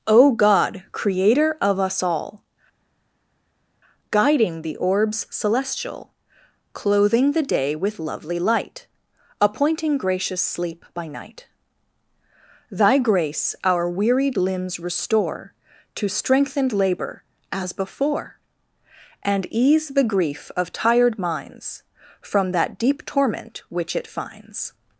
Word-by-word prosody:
"O 245 +6 +8
God, 210 -4 +3
Creator 220 +11 +2
of 200 -1 +2
us 190 0 0
all, 180 +3 -3 1.7
Guiding 210 - +3
the 160 -2 -5
orbs 210 +3 0
celestial, 265 - -2 0.6
Clothing 205 +7 +3
the 320 - +1
day 145 - 0
with 200 +6 -3
lovely 160 +2 -5
light, 230 - -1 0.5
Appointing 290 +7 +1
gracious 185 -2 -1
sleep 170 -2 -3
by 170 -2 -7
night: - - -13 1.2
Thy 265 - +5
grace 190 - +1
our 175 -2 +2
wearied 245 +9 +1
limbs 185 -1 -1
restore 175 +5 -1 0.4
To 205 - -1
strengthened 265 +5 +1
labor, 195 -3 -1 0.3
as 185 -2 -4
before, 275 +10 -3 0.8
And 200 -2 -1
ease 295 +7 +3
the 275 -1 +3
grief 180 -9 -1
of 180 -1 -2
tired 235 -1 +3
minds 170 -4 -5 0.4
From 190 -2 0
that 170 - 0
deep 275 +5 0
torment 255 -5 -2
which 175 - -3
it 480 -2 -4
finds." - - -7
205 Hz, 110 wpm, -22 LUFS, 180-260 Hz, 1.7 s, O